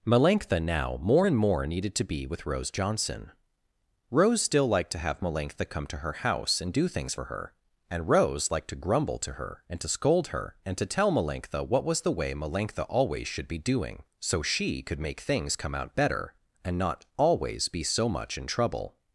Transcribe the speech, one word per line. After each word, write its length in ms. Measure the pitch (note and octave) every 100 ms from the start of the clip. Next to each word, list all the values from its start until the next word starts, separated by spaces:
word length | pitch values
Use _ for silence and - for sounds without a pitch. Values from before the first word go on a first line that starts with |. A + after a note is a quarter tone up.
Melanctha 540 | - A#2+ D#3 G#3 - F2
now 380 | E2 D#2+ B1+ B1
more 280 | E2+ D3
and 120 | G3 B2
more 300 | G#2+ D#2+ C2+
needed 260 | F2 G2+
to 100 | -
be 200 | F#2+ D2+
with 220 | C2+ E2 -
Rose 240 | C2+ B1+
Johnson. 640 | - G2 A2 - A1+ - _ _ _ _ _ _ _ _
Rose 300 | B2+ G#3 A#3
still 280 | - D3 C3
liked 220 | G2 E2
to 80 | E2
have 200 | E2 D2
Melanctha 500 | F2+ D#2 D2 - -
come 180 | D#2+ C#2+
to 100 | D2+
her 160 | D2+
house 480 | - B2 F#2+ - -
and 120 | F2+
do 140 | C3 F3
things 280 | - C2
for 120 | -
her, 300 | - G1+ G1+ _ _ _ _
and 200 | E2+ E2+
Rose 420 | E3 D#3 C#2+ -
liked 160 | D#2+ -
to 140 | C#2
grumble 360 | E2+ B2+ D3 A#1
to 120 | -
her 300 | - - - _
and 100 | -
to 80 | -
scold 400 | - C3+ F3 D#3+
her 280 | B1 G1+ _ F#2+
and 100 | F#2
to 80 |
tell 260 | G2 - G#3
Melanctha 560 | C#3+ D#2 C2 - D2 C#2
what 200 | C3 C3+
was 160 | D#3+
the 100 | F3+
way 220 | G2 C#2
Melanctha 500 | C#2+ D2+ F2+ G#2+ - -
always 360 | A2 B2+ B1+ A#1+
should 220 | - C2+
be 100 | E2
doing 440 | B2+ C3 C2 G1+ - _
so 220 | - F2
she 400 | D2 - G3+ C2
could 180 | - D2
make 220 | D#2 -
things 340 | - C3+ D2 -
come 180 | -
out 220 | C#2 C2 -
better 380 | C#3+ - G1+ _ _ _
and 160 | F#2 F2
not 280 | F#2 - - -
always 540 | D3+ C#3 B1 A1 -
be 120 | F2
so 280 | D2 - A#2
much 260 | D2 A1+ -
in 100 | C2
trouble. 520 | - A#2 - G1+ _ _